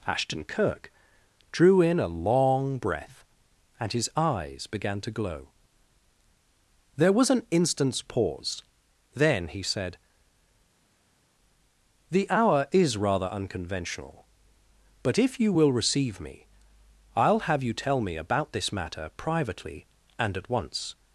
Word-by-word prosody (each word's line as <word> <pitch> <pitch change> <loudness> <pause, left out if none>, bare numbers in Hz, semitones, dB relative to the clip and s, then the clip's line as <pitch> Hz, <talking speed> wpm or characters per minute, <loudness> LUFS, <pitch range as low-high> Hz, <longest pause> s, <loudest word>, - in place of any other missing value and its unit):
Ashton 80 - -3
Kirk - - -2 0.6
drew 185 +3 +7
in 170 0 +3
a - - 0
long 130 +10 +2
breath - - -6 0.5
and - - -4
his 120 -2 0
eyes 85 - -2
began 100 -1 -5
to 115 - -7
glow. 90 - -7 1.5
There 170 +6 +5
was 260 +6 +5
an 255 -4 +3
instant's 150 -6 +1
pause, - - -3 0.5
then 135 - +3
he 100 +3 -10
said: 90 -2 -3 2.1
"The 190 +4 +1
hour 205 -11 +4
is 170 - +4
rather 95 -2 0
unconventional; 90 -2 -8 0.8
but - - 0
if 260 +3 +2
you 215 -4 +3
will 155 -5 +5
receive 120 -2 +1
me, - - -16 0.7
I'll 210 +3 +4
have 150 -4 +1
you 115 -3 -2
tell 140 +2 -1
me 90 -7 -4
about 80 +1 -2
this - - -2
matter 80 0 -7
privately 160 -1 -5 0.3
and - - -1
at - - -9
once." - - -4
130 Hz, 125 wpm, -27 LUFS, -, 2.1 s, drew